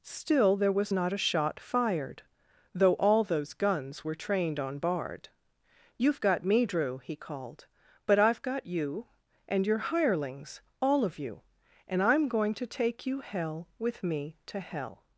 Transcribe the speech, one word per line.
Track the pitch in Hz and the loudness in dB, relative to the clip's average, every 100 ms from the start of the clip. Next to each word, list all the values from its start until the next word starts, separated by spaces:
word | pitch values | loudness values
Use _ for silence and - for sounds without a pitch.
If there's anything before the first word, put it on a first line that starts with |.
Still | - - - 302 202 196 | -14 -14 0 4 6 6
there | 196 | 4
was | 196 202 | 2 2
not | 190 180 | 0 0
a | 196 | 0
shot | - 165 151 - | 0 0 -2 -4
fired, | - 247 240 170 135 - _ _ _ _ _ | -4 0 2 0 -4 -10 _ _ _ _ _
though | 175 190 | 4 4
all | 175 202 220 | 6 4 4
those | 208 160 147 | 4 -2 -2
guns | - 202 170 135 143 | -2 0 0 -4 -8
were | 156 | -8
trained | 156 - 196 165 147 | -6 -2 0 0 -2
on | 135 143 | -4 -2
Bard. | 170 180 123 85 - _ _ _ _ _ _ - | -2 -2 -4 -10 -16 _ _ _ _ _ _ 0
"You've | 262 285 | 0 2
got | 202 180 | 0 2
me | 185 226 | 2 2
Drew," | 233 170 139 131 | 2 0 -2 -4
he | - 151 | -10 -12
called, | - 143 123 147 - _ _ _ - | -8 -10 -10 -14 -20 _ _ _ 2
"but | 208 | 4
I've | 214 233 | 4 2
got | 254 269 | -6 -6
you, | - 175 143 170 - _ _ _ - | -4 -4 -4 -6 -10 _ _ _ -4
and | 196 190 | 0 2
your | 220 | 0
hirelings | - 330 294 170 139 135 143 - _ _ | 0 0 2 2 -2 -8 -14 -18 _ _
all | 269 285 | 0 2
of | 202 156 | 0 -4
you, | 131 78 _ _ _ _ - | -10 -10 _ _ _ _ -4
and | 185 | 0
I'm | 202 294 285 | 2 2 2
going | 226 214 | 0 0
to | 214 240 | -2 -8
take | - 233 233 | -2 -2 -2
you | 262 269 | -6 -6
hell | - 196 160 156 175 _ | -6 -4 -4 -6 -12 _
with | 233 - | -6 -2
me | 180 151 147 - - | -4 -2 -4 -12 -10
to | 202 | -10
hell!" | 170 160 123 90 _ | -6 -6 -6 -10 _